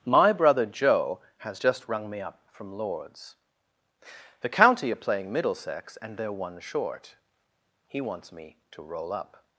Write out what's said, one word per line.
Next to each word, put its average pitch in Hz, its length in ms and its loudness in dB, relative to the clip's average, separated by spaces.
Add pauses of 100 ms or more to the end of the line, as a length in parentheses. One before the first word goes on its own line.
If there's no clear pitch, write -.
'My 165 280 6
brother 147 320 6
Joe 104 540 2 (200)
has 104 200 -10
just - 300 0
rung 107 220 -6
me 104 120 -8
up 87 180 -10 (120)
from 98 260 -14
Lords. 82 580 -8 (1040)
The 123 80 -4
county 208 420 6
are 107 80 0
playing 98 340 -2
Middlesex 101 720 -4
and 110 160 -12
they're 107 160 -6
one 90 260 -8
short. 85 560 -8 (720)
He 139 140 -8
wants 95 320 -8
me 80 240 -18 (160)
to 78 100 -14
roll 82 300 -8
up.' - 320 -10 (140)